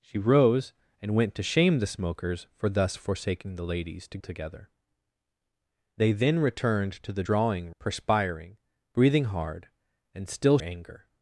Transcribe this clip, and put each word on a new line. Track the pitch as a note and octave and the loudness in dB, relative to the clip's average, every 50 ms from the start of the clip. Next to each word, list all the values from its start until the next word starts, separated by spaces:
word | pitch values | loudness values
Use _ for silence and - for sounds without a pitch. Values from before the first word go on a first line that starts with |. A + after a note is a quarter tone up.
She | _ _ - | _ _ -6
rose | G#2+ G2 A2+ C3+ D3 C3+ A2+ A#2 C3 C3 - _ _ _ _ _ _ | 0 2 6 6 8 8 6 4 2 -2 -6 _ _ _ _ _ _
and | - G#2 G#2+ | -4 0 2
went | A2 A#2 G#2 - | 2 2 2 -2
to | - G2 | -6 -6
shame | - - D#3+ E3+ F#3 E3+ C3 | 0 2 4 4 4 4 2
the | G#2 | 0
smokers | F#2+ - - F2+ E2+ E2 - - F2 F2+ F2 - _ _ | -2 -4 -4 -4 -4 -4 -4 -4 -4 -4 -6 -8 _ _
for | _ - G#2 | _ -4 0
thus | G2 G2+ F#2+ F2+ - | 2 2 0 0 -2
forsaking | - - - G2 - - G#2 F#2 - - G2 F#2 | -6 -6 -6 -6 -4 -2 -4 -6 -4 -6 -12 -10
the | F2 F2 | -8 -6
ladies | E2+ F2 F2 E2+ E2+ E2+ F2+ - - | -4 -4 -4 -6 -8 -10 -12 -14 -12
to | - | -14
together. | G2 - - - - D#2+ D#2+ - E2 G2+ _ _ _ _ _ _ _ _ _ _ _ _ _ _ _ _ _ _ _ _ _ _ _ _ _ _ | -12 -12 -12 -10 -10 -10 -10 -12 -14 -20 _ _ _ _ _ _ _ _ _ _ _ _ _ _ _ _ _ _ _ _ _ _ _ _ _ _
They | - A2 A2 | 0 2 2
then | G#2+ G2+ B2 C#3+ D#3+ E3+ | 2 2 2 2 2 2
returned | D3+ C3 - - - A#2+ A2 G2+ G2 G2 - - | 0 0 0 0 0 0 2 0 0 -2 -6 -10
to | - - | -12 -8
the | G2+ G2 | -6 -4
drawing | F2+ - G#2+ G#2 A2+ A2+ G2+ F2+ F2 E2+ E2 _ | -2 0 0 2 2 0 -2 -4 -6 -10 -16 _
perspiring, | - G#2+ - - _ - G#2+ G#2+ G2+ F2+ E2+ D#2+ D#2+ F2+ G#2 _ _ _ _ _ _ _ _ | -6 -6 -6 -4 _ 0 2 2 2 -2 -6 -8 -12 -18 -20 _ _ _ _ _ _ _ _
breathing | A#2+ B2+ C#3 C#3 D#3 C#3 | 4 4 6 6 4 0
hard, | A2 F#2+ F2 D#2+ D#2 D#2+ E2+ - _ _ _ _ _ _ _ _ _ _ | 0 -2 -4 -4 -4 -6 -10 -14 _ _ _ _ _ _ _ _ _ _
and | F#2+ G2 - | -12 -12 -10
still | - - - C#3 D3 C3+ | -8 0 2 4 4 4
anger. | - F2 F2 F2 E2+ - - - _ _ _ _ | 0 -4 -10 -12 -14 -18 -20 -20 _ _ _ _